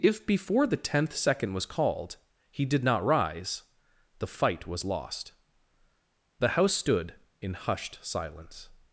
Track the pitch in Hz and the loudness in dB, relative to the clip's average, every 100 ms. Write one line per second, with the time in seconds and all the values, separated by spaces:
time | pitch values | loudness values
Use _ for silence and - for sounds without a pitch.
0 | 196 214 - 196 - 220 285 165 - 147 | 4 2 0 0 2 2 2 0 0 0
1 | 156 - - 135 101 95 - - 139 78 | 0 0 0 2 0 -2 -4 0 0 0
2 | - - _ _ _ - 135 139 123 110 | -8 -14 _ _ _ -4 0 2 4 2
3 | 101 151 80 80 92 - _ _ _ _ | 4 2 2 -4 -8 -10 _ _ _ _
4 | _ _ - - 127 85 85 85 95 87 | _ _ -8 0 0 0 -6 -6 -2 -4
5 | 62 - - _ _ _ _ _ _ _ | -4 -12 -12 _ _ _ _ _ _ _
6 | _ _ _ _ 117 - 196 - - 98 | _ _ _ _ 0 4 2 2 2 2
7 | 82 - _ _ 95 87 - 95 - - | 0 -12 _ _ -8 -4 -2 -2 -4 -12
8 | - 90 80 76 80 - - - _ | -6 -6 -6 -10 -16 -18 -20 -20 _